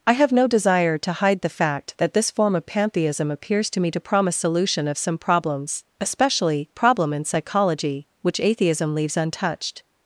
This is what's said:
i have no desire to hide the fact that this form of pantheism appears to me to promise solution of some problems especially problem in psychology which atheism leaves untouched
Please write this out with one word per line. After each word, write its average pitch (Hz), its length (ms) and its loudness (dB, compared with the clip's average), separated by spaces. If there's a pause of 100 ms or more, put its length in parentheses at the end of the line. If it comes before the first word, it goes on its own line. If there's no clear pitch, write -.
i 233 60 4
have 269 180 4
no 247 160 4
desire 180 500 2
to - 160 -4
hide 196 280 2
the 170 80 -4
fact 151 480 -2
that 170 160 0
this 220 180 2
form 208 240 0
of 165 100 -4
pantheism 165 640 -2
appears 202 400 -2
to - 100 -4
me 175 120 0
to 165 80 -4
promise 196 360 0
solution 170 520 0
of 147 100 -4
some 165 200 -4
problems 156 680 -2 (160)
especially 170 760 -2
problem 214 400 0
in 147 100 -4
psychology 156 840 -2 (140)
which - 180 -2
atheism 165 560 0
leaves 156 200 -2
untouched - 680 -4 (220)